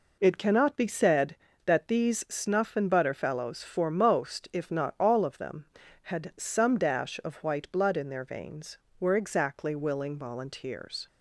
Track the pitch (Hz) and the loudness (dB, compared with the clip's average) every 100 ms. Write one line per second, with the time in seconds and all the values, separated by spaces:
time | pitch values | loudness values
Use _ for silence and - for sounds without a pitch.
0 | _ _ 190 180 208 214 285 - 233 - | _ _ 2 4 2 4 4 2 -2 2
1 | 190 151 143 - _ _ - 160 - 233 | 4 4 2 -4 _ _ 2 2 4 2
2 | 233 226 - - - 208 220 214 196 185 | 2 0 -6 -6 0 0 0 -2 4 4
3 | 147 143 135 127 120 - - - 165 165 | 2 0 -2 -2 -4 -8 -6 -2 0 2
4 | 226 156 123 - - 180 - 165 135 _ | 4 4 0 -12 -8 -8 -4 -2 -2 _
5 | 202 233 156 - 71 151 - - - - | 4 4 2 -4 -10 -10 -16 -20 -20 -20
6 | - 170 160 - - - 233 240 156 127 | -8 -6 -8 -12 -6 0 2 2 2 0
7 | 131 - 160 - 156 147 - 180 196 170 | -4 -8 -10 -6 -4 -4 -4 0 0 0
8 | 139 131 131 120 76 151 - - _ _ | -4 -8 -8 -10 -10 -14 -16 -20 _ _
9 | 180 202 196 180 143 - 151 151 151 139 | 0 0 0 0 -2 -4 -6 -4 -2 -2
10 | 143 147 127 120 135 - 131 101 - - | -4 -6 -8 -8 -10 -10 -8 -10 -10 -12
11 | - _ | -12 _